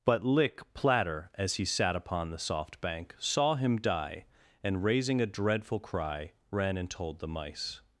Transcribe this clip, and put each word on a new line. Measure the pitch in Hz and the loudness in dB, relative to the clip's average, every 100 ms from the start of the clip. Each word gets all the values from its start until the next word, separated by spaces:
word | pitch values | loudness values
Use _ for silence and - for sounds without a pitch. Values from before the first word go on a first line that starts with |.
But | - 117 | 4 4
Lick | 120 143 143 - - | 4 4 4 -2 -18
platter | - 139 123 87 78 85 | 0 4 4 2 -4 -8
as | - 95 | -4 -2
he | - | 0
sat | 92 - 95 | -2 2 2
upon | 87 - 90 82 | 0 -2 -4 -2
the | 80 | -6
soft | - 80 78 - | -4 -4 -4 -6
bank | 90 82 - - | -6 -6 -10 -8
saw | - - 147 | -2 2 2
him | 147 131 113 | 2 2 2
die | 110 85 76 80 - _ - _ | 2 0 -2 -8 -14 _ -20 _
and, | 101 95 | -2 2
raising | 101 127 127 131 | 2 2 2 2
a | |
dreadful | 113 101 104 110 - 107 | 0 0 2 2 0 -6
cry, | - 90 78 73 78 _ _ | -2 -4 -2 -4 -8 _ _
ran | 101 98 95 | 0 0 0
and | 90 | -4
told | - 82 78 | -4 -6 -6
the | 80 | -6
Mice. | 80 76 76 - - _ _ | -6 -6 -8 -8 -10 _ _